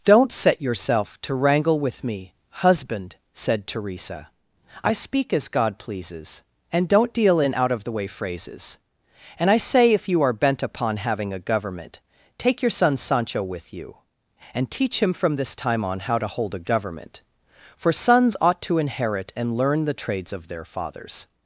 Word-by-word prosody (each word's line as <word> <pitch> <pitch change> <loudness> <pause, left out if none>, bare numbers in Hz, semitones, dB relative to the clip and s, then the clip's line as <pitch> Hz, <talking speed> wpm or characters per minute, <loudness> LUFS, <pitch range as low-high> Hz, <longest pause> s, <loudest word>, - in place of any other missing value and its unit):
"Don't 230 +5 +8
set - - +2
yourself 115 - -2
to 135 - -3
wrangle 150 +4 +3
with 135 -4 -4
me, 100 -7 -7 0.2
husband," 130 - +1 0.2
said 105 -3 -2
Teresa; 90 -7 -7 0.5
"I 215 - +3
speak 270 +5 -3
as 140 -3 0
God 110 -6 0
pleases, 90 -7 -11 0.3
and 175 +1 +1
don't 230 +4 +5
deal 195 -7 +5
in 140 -3 +2
out 125 0 +1
of 115 -5 -2
the 120 - -6
way 105 -3 -4
phrases; 90 -3 -9 0.6
and 175 +4 +4
I 215 - +7
say 235 -1 +5
if 210 -1 0
you 170 -4 +3
are 130 -3 +3
bent 135 +4 +1
upon 110 -3 -3
having 105 -1 -3
a 95 - -6
government, 95 -4 -4 0.4
take 250 +1 +1
your 240 - +3
son 160 -10 +2
Sancho 120 -3 -1
with 90 -3 -9
you, - - -13 0.6
and 125 +1 -2
teach 260 -4 0
him 185 -3 +3
from 175 -4 0
this 135 -3 -4
time 115 -3 -1
on 95 0 -4
how 115 +5 -1
to 110 -2 -3
hold 100 - -5
a 85 -3 -10
government; 100 -8 -4 0.6
for 165 - +2
sons 240 +2 +5
ought 175 +2 +4
to 170 -2 +1
inherit 115 -9 -3
and 120 -1 -3
learn 140 +5 +1
the 145 - -1
trades 100 -8 -6
of 85 -4 -10
their 85 -2 -10
fathers." - - -9
125 Hz, 180 wpm, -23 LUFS, -, 0.6 s, Don't